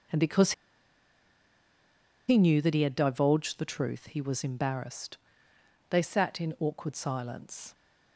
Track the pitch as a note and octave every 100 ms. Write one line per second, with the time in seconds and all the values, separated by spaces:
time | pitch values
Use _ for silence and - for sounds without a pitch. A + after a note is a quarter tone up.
0 | _ D#3 D#3 - F#3+ - _ _ _ _
1 | _ _ _ _ _ _ _ _ _ _
2 | _ _ - B3 F3 D3+ D#3 D3+ D3 C3
3 | C#3+ B2+ C#3+ D3+ - - - - B2 A#2+
4 | - D3+ C#3 C3 C#3 B2 C3+ C3 B2 -
5 | - - _ _ _ _ _ _ _ F3
6 | E3 G#3 F#3 - D#3+ - D3+ - D3+ -
7 | C#3+ C3 A#2+ B2 - - - _ _ _
8 | _